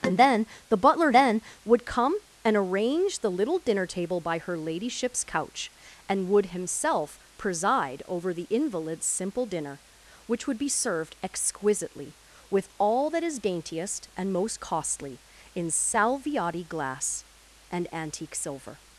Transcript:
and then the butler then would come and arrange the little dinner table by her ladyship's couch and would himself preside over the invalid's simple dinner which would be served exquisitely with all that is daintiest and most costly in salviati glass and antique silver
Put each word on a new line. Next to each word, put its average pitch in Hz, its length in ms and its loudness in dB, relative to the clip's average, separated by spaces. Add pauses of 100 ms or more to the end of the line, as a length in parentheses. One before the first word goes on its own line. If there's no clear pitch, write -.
and 180 140 2
then 233 300 6 (220)
the 220 80 4
butler 294 360 6
then 240 300 6 (200)
would 233 220 4
come 285 340 2 (240)
and 214 140 4
arrange 226 640 0
the 208 100 2
little 220 280 0
dinner 202 280 0
table 175 340 -2
by 165 160 -2
her 170 220 -4
ladyship's 180 640 -4
couch - 480 -6 (360)
and 196 220 0
would 202 180 6
himself 180 720 -2 (220)
preside 185 680 0
over 180 300 -2
the 170 160 -8
invalid's 180 560 -2
simple 202 400 -2
dinner 151 340 -6 (460)
which 233 200 -2
would 254 120 -2
be 277 100 -2
served 165 540 -2
exquisitely - 920 -2 (340)
with 196 260 2
all 240 320 2
that 330 140 0
is 311 160 -4
daintiest 175 760 -4
and 190 160 -2
most 190 280 -2
costly 147 640 -6 (340)
in 170 140 -2
salviati 202 960 0
glass 139 580 -6 (460)
and 180 200 -4
antique 160 440 -8
silver 139 460 -8 (180)